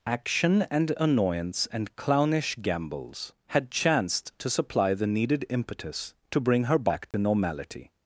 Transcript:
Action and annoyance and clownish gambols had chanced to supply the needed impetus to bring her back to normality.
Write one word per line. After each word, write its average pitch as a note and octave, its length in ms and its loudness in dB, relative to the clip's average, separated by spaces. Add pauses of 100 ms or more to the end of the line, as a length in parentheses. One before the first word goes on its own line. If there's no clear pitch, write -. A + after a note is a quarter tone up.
Action F3 640 2
and D#3 280 0
annoyance F#2 720 2
and A2 240 -6
clownish D3 640 0
gambols D#2+ 760 -4 (160)
had C3+ 200 0
chanced C3 680 0
to C3 100 -4
supply G2 460 2
the G#2 100 0
needed A#2 420 0
impetus - 680 -6 (160)
to - 80 0
bring B2 240 4
her C#3+ 160 2
back G2 260 0
to - 140 -4
normality. F#2 720 0 (140)